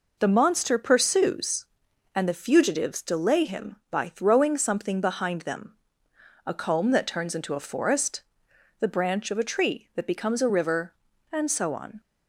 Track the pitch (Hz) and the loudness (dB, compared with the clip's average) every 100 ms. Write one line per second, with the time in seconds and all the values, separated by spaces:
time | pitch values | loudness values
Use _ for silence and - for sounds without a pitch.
0 | _ _ 208 208 311 349 - 233 - 247 | _ _ 4 6 4 2 0 -2 4 4
1 | - 381 370 - - - - _ _ _ | 6 4 2 0 -6 -8 -10 _ _ _
2 | _ 190 185 175 - 320 285 156 143 - | _ -2 -2 -2 4 4 4 -2 -4 -6
3 | - 165 180 320 311 190 - - _ 156 | -4 -2 2 2 0 -4 -10 -16 _ -4
4 | 170 - 190 240 302 294 - 202 - 190 | -4 0 4 6 4 0 0 -2 -2 0
5 | 185 - 180 175 151 - - _ _ _ | -2 -2 -4 -4 -6 -8 -10 _ _ _
6 | _ _ - _ - 147 - 160 214 233 | _ _ -20 _ -10 -6 0 0 2 2
7 | - 175 170 165 - 143 - 127 160 285 | 0 -6 -4 -6 -6 -8 -6 -4 0 0
8 | - - _ _ _ _ _ _ 214 180 | -2 -8 _ _ _ _ _ _ -2 0
9 | 180 196 - 208 233 - 320 - _ - | 0 -2 -2 -4 -2 0 -2 -2 _ -8
10 | 170 175 214 240 254 190 160 165 175 _ | -4 -4 -2 0 2 2 0 -2 -4 _
11 | _ _ _ 311 302 - 170 127 - 214 | _ _ _ -4 -2 -2 -2 -4 -10 -16
12 | _ _ | _ _